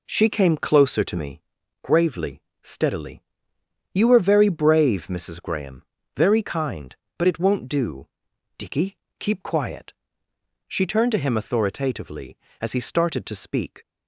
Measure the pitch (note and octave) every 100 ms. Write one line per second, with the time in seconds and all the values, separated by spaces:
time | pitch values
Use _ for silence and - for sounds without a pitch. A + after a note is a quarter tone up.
0 | - - G#3+ - F#3 D#3 - D3+ C#3 -
1 | F#2+ F2 C#2+ C2+ _ _ _ _ - D#3+
2 | E3+ F#2 D2+ C2 _ _ - - D3+ F#2
3 | C#2+ - _ _ _ _ _ _ _ F#3
4 | A#3 A#3+ F3+ G#3 G#3 D#3+ D3+ D#3+ D3 F#2+
5 | - F2+ - E2 - D#2+ C#2 C2 _ _
6 | _ - F3+ A3 G#3+ E3+ D3+ E2+ C2 -
7 | _ _ F3+ - F#3+ G3+ B2+ C#3+ G2+ C2+
8 | - _ _ _ _ - - C3+ F#3+ _
9 | _ _ - G#3 - D#3+ A2+ D2 - _
10 | _ _ _ _ _ _ _ - F#3 G#3+
11 | A#3+ A3 C3+ A2 - A#2+ G2+ - C3+ A#2
12 | F2+ D2+ C2+ - _ _ A#2 B2+ - -
13 | E3+ B2+ - G#2 - C3 F#2 - _ _